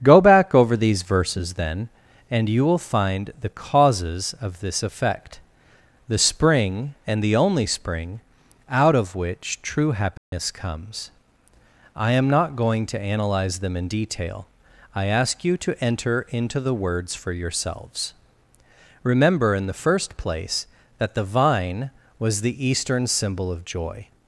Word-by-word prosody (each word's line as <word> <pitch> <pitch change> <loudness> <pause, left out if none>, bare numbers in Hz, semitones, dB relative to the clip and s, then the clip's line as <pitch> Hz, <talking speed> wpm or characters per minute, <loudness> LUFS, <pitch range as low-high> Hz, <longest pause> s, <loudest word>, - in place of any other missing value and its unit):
Go 145 +7 +12
back 190 -4 +8
over 120 -2 +7
these 110 -4 +1
verses, 90 -1 -1
then, 90 +6 -5 0.4
and 110 -2 +1
you 120 +6 +3
will 175 +2 +3
find 100 -6 -2
the 110 -5 -6
Causes 95 - +2
of 95 -5 -8
this - - -3
Effect, - - -4 0.7
the - - -1
spring, 135 -3 +3
and 110 -1 -1
the 105 +1 +2
only 180 - +3
spring, 90 +6 -4 0.5
out 140 +5 +5
of 100 -6 0
which 90 0 -5
true 150 0 0
Happiness 95 - -4
comes. 95 +4 -10 0.9
I 110 +2 +1
am 130 +1 +3
not 150 +1 +3
going 115 -2 0
to - - -6
analyze 100 -3 -2
them 95 -2 -5
in 90 +1 -5
detail. 105 -5 -6 0.5
I 100 0 -2
ask 115 +5 +1
you 175 +1 +1
to - - -3
enter 120 +1 -1
into 120 +3 -3
the 130 -1 -1
words 90 -3 -4
for 90 - -7
yourselves. 85 -1 -5 0.9
Remember, 125 - +4
in 95 -1 -2
the 95 - -5
first 170 - 0
place, 80 0 -4 0.3
that - - -3
the 110 - -1
Vine 120 0 +1 0.3
was 110 -2 0
the 120 +3 -3
Eastern 130 -1 0
symbol 95 -6 -1
of 85 0 -9
Joy. 85 -3 -8
110 Hz, 150 wpm, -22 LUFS, 95-130 Hz, 0.9 s, Go